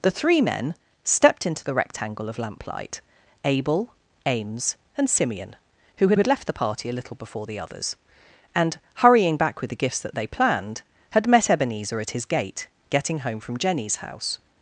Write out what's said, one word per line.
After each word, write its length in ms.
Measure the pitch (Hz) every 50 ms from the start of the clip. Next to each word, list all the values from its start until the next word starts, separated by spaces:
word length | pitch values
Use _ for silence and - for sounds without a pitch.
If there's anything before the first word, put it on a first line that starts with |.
| -
The 80 | 190
three 300 | - - - 320 349 320
men 320 | 247 139 101 104 113 147 175 _ _ _ _ _ _
stepped 420 | - - - - 196 - - -
into 180 | 180 156 - -
the 120 | - 135
rectangle 520 | 127 - - - - 110 107 107 - 110
of 120 | 107 113 -
lamplight 600 | 117 107 - - - - - 50 - - - - _ _ _ _ _ _ _ _ -
Abel, 480 | 143 139 135 135 151 151 180 233 - _ _ _ _ _ _ _
Ames 500 | 147 127 117 104 104 110 120 - - - _ _ _ _
and 120 | - 277 262
Simeon, 460 | - - 165 123 107 90 95 98 107 _ _ _ _ _ _ _ _
who 100 | - 196
had 120 | 185 208
had 120 | 196 202
left 200 | 240 269 - -
the 60 | -
party 360 | - - 131 107 107 - - 120
a 60 | 123
little 220 | 127 123 - -
before 300 | - 110 - - 113 107
the 120 | 107 107 98
others 380 | 85 - - - 92 - - _ _ _ _ _ - - - _ _ _ _
and, 240 | 180 170 165 160 - _ _ _
hurrying 420 | - - 247 247 233 196 170 156
back 240 | 147 160 156 - -
with 100 | - -
the 60 | 120
gifts 240 | - 135 127 - -
that 140 | - - -
they 120 | 123 110
planned, 560 | - - - 254 247 151 101 95 104 110 - _ _ _ _ _ _
had 180 | - 220 214 240
met 220 | 240 233 - -
Ebenezer 500 | 185 147 139 123 110 107 104 - 117 113
at 100 | 110 -
his 140 | - 123 -
gate, 440 | _ 165 147 107 95 _ - - _ _ _ _ _
getting 320 | - 143 - - 165 151
home 200 | 123 127 113 107
from 180 | - - 120 123
Jenny's 380 | - 185 180 143 107 104 -
house. 420 | - - - - - - - - - _ _ _ _